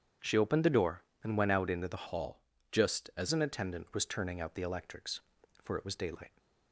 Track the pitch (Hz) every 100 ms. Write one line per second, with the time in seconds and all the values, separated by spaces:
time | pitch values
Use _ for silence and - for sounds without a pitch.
0 | _ _ - 110 107 151 160 127 87 85
1 | _ _ 110 107 101 98 92 87 87 -
2 | - 85 73 - _ _ _ 110 101 -
3 | - - - 160 147 - 95 87 85 104
4 | - - 90 87 80 - 90 90 - -
5 | - - _ _ _ _ - 90 101 -
6 | 90 80 - _ _ _ _